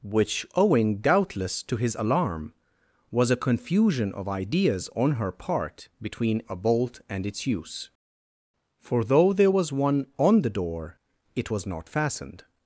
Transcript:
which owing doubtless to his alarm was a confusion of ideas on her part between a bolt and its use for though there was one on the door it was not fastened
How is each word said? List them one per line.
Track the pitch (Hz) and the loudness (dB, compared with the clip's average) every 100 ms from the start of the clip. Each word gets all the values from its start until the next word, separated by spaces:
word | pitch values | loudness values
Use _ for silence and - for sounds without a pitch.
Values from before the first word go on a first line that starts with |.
which | 101 110 104 - - | 0 2 2 -2 -2
owing | - 208 131 107 101 | 2 4 4 4 2
doubtless | 139 190 190 95 95 - | 2 2 2 -4 -6 -6
to | - 110 | -6 -2
his | 117 | -2
alarm | 107 110 151 139 82 78 _ _ _ _ _ _ | -2 0 0 0 -4 -10 _ _ _ _ _ _
was | 117 123 | 0 2
a | |
confusion | 123 135 117 - 185 220 135 101 | 2 2 0 2 2 2 2 -2
of | - 95 | -4 -6
ideas | 98 98 165 190 92 - | -4 -2 0 2 0 -4
on | - 135 | 0 0
her | 123 98 | 0 -4
part | - - 160 78 - - _ | -6 -4 -4 -4 -10 -20 _
between | 107 - 113 110 - | -12 -2 0 0 -4
a | |
bolt | 90 107 117 123 - - | -4 0 2 0 -6 -8
and | 98 | -6
its | 98 - | -4 -4
use | 139 98 76 - - _ _ _ _ _ _ _ _ _ | -4 -4 -6 -14 -16 _ _ _ _ _ _ _ _ _
for | - 123 | -4 -4
though | 107 139 185 | 2 4 4
there | 190 196 | 4 4
was | 190 160 | 4 0
one | 139 139 143 135 - | 0 2 0 -2 0
on | 156 220 | 4 4
the | 127 | 2
door | 101 87 82 78 - _ _ _ | -2 -4 -6 -10 -14 _ _ _
it | - - | -8 -4
was | 104 | -4
not | 95 82 - | -4 -8 -6
fastened | 151 151 - 69 87 _ _ | -2 -2 -4 -12 -14 _ _